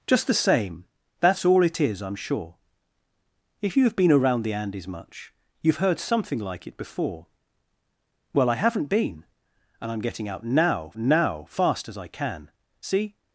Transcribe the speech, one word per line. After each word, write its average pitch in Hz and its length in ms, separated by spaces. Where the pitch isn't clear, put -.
"Just 254 200
the 247 60
same, 101 520
that's 185 260
all 185 180
it 170 160
is, 110 220
I'm 98 140
sure. 95 400
If 202 160
you 269 60
have 240 120
been 180 160
around 127 320
the 107 100
Andes 98 340
much, - 460
you've 160 220
heard 185 160
something 208 400
like 92 260
it - 120
before" 104 500
"Well, 127 160
I 117 60
haven't 180 320
been, 139 380
and 113 120
I'm 113 100
getting 110 260
out 98 160
now 117 540
now 113 540
fast 165 400
as 101 80
I 92 100
can, 87 440
see?" 208 380